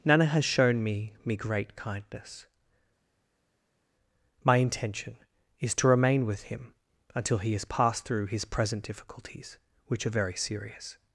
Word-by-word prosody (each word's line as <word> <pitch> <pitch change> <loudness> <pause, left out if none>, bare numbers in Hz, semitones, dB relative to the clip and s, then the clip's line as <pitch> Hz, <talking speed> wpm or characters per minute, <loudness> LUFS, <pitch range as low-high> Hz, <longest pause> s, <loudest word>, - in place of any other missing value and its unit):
Nana 155 +2 +7
has 155 -1 +2
shown 125 -3 +4
me 105 0 -4
me 115 -2 -2
great 105 -1 -4
kindness. 105 -3 -11 2.0
My 125 -1 +7
intention 120 -2 -2 0.4
is 120 - -1
to 135 - +4
remain 130 0 +6
with 100 -1 -5
him, 120 0 -12 0.4
until 120 - 0
he 110 +2 -2
has 100 - -3
passed 115 -5 +1
through 110 -6 -2
his 105 +1 -4
present 110 -2 -2
difficulties, - - -14 0.3
which - - -3
are 115 - -5
very 95 -4 0
serious. 105 0 -6
115 Hz, 140 wpm, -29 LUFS, 105-125 Hz, 2.0 s, Nana